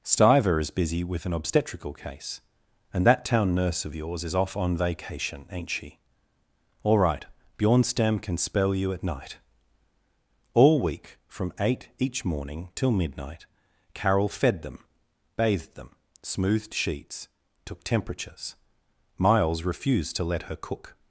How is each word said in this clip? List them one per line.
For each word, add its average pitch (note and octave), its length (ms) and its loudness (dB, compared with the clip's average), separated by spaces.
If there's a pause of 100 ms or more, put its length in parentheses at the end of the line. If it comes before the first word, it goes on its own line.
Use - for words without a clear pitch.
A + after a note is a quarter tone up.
Stiver G#2+ 560 4
is D#2 120 -2
busy E2+ 320 0
with F2 240 -4
an F2 60 -2
obstetrical E2 600 -2
case, - 480 -12 (500)
and F#2 140 0
that A#2+ 180 6
town G#2 300 2
nurse F2+ 320 0
of D2+ 100 -8
yours D#2+ 280 -6
is D#2+ 100 -4
off F#2+ 240 0
on F2+ 180 0
vacation, E2 760 -4
ain't F2+ 180 -8
she? - 300 -8 (800)
All G#2+ 160 4
right, E2+ 260 2 (360)
Bjornstam A2 600 2
can F2+ 180 -4
spell G2 360 0
you F#2+ 200 -2
at F2 100 -6
night." D#2 340 -6 (1200)
All C#3 260 8
week, E2 460 -4
from F#2 320 -6
eight A#2 300 0 (100)
each - 260 -2
morning D2+ 480 -4
till C3 180 0
midnight, D2+ 540 -2 (480)
Carol G2 340 2
fed G2+ 360 0
them, C2+ 200 -12 (540)
bathed G#2+ 380 0
them, - 200 -16 (280)
smoothed G2+ 500 0
sheets, - 540 -6 (360)
took - 200 -14
temperatures. - 720 -4 (640)
Miles F2+ 440 2
refused F2+ 520 -2
to - 80 -2
let E2+ 200 -2
her - 140 -8
cook. - 400 -10 (140)